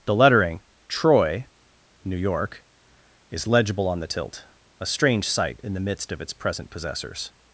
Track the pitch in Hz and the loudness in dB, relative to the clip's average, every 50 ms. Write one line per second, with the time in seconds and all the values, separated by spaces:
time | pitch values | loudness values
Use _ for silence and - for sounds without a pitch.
0 | _ - 104 107 131 139 123 110 92 85 82 82 _ _ _ _ _ - - - | _ 0 4 6 8 8 8 6 4 2 -2 -8 _ _ _ _ _ -10 -6 2
1 | - 165 147 117 87 78 82 107 131 _ _ _ _ _ _ _ _ _ _ _ | 4 6 6 6 6 2 0 -4 -8 _ _ _ _ _ _ _ _ _ _ _
2 | _ 98 92 90 90 98 90 78 98 - - - _ _ _ _ _ _ _ _ | _ -6 -4 -2 0 0 0 0 -2 -4 -8 -16 _ _ _ _ _ _ _ _
3 | _ _ _ _ _ _ - 82 - 107 117 120 113 101 98 98 98 90 90 87 | _ _ _ _ _ _ -10 -8 -2 4 4 4 4 2 -2 -2 -2 -2 -2 -4
4 | 82 - - - 69 - - - - - _ _ _ _ _ _ 90 - - - | -6 -6 -6 -8 -8 -8 -12 -18 -20 -20 _ _ _ _ _ _ -8 -8 -4 -2
5 | 151 139 120 104 95 - - - 90 73 57 - - 104 95 92 95 101 98 - | 0 0 0 0 -2 -2 -2 -2 -2 -2 -4 -8 -8 -8 -6 -4 -2 -4 -4 -6
6 | - - 95 76 80 - - _ - 98 85 - 76 - - 87 78 76 - - | -6 -10 -8 -10 -8 -12 -12 _ -6 -6 -4 -6 -10 -12 -12 -10 -8 -8 -8 -8
7 | - 53 - - - - _ _ _ _ | -10 -10 -12 -12 -14 -14 _ _ _ _